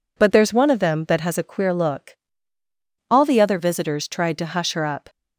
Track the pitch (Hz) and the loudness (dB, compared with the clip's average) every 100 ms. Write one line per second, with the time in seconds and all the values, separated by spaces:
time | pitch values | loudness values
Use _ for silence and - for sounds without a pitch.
0 | _ _ 214 214 214 220 294 240 180 156 | _ _ 4 4 4 2 2 2 0 -2
1 | 160 165 170 170 165 - 190 175 165 135 | -2 -2 -2 -6 -8 -4 -2 0 -2 -4
2 | - _ _ _ _ _ _ _ _ _ | -14 _ _ _ _ _ _ _ _ _
3 | _ 247 294 240 202 190 175 175 160 147 | _ 2 4 4 2 2 -2 -2 -4 -6
4 | - - 170 160 165 175 170 170 151 143 | -6 -4 -4 -4 -6 -6 -6 -4 -4 -6
5 | - _ _ | -12 _ _